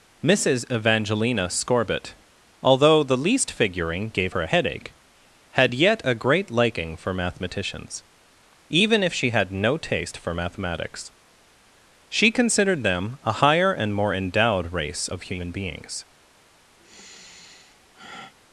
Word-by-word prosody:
Missus 185 - +2
Evangelina 110 -2 +1
Scorbitt, 115 +6 -1 0.5
although 150 +4 +6
the 130 -2 0
least 230 - +1
figuring 90 +2 -2
gave 95 -4 -2
her 95 - -2
a 80 - -6
headache, - - -1 0.6
had 130 -2 +4
yet 195 - +3
a 130 -1 +1
great 140 - 0
liking 110 -9 -1
for 95 - -6
mathematicians, 90 +1 -7 0.7
even 215 +5 +4
if 175 - 0
she 130 - 0
had 100 -5 0
no 100 +4 0
taste - - -5
for 85 - -7
mathematics. 85 0 -7 1.0
She 215 +2 +5
considered 205 - +2
them 100 +6 -2
a 110 - 0
higher 160 - +4
and 110 - -3
more 100 -1 -1
endowed 95 -1 0
race 75 -5 -4
of - - -10
human 90 -2 -9
beings. 95 -4 -9
110 Hz, 125 wpm, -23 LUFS, 90-140 Hz, 1.0 s, although